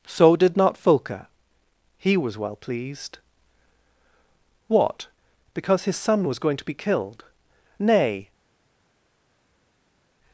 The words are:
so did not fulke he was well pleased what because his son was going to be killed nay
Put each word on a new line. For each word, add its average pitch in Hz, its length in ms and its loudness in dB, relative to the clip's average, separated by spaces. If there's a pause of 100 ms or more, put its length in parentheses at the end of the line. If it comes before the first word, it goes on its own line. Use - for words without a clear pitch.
so 170 300 6
did 175 220 2
not 190 200 2
fulke 127 500 0 (720)
he 196 180 0
was 117 200 -4
well 104 180 -8
pleased 127 640 -12 (1500)
what - 400 0 (480)
because 185 300 -2
his 190 120 -2
son 208 280 0
was 135 160 -4
going 147 180 -2
to - 60 -16
be 151 100 -8
killed 117 520 -6 (540)
nay 147 480 0 (2000)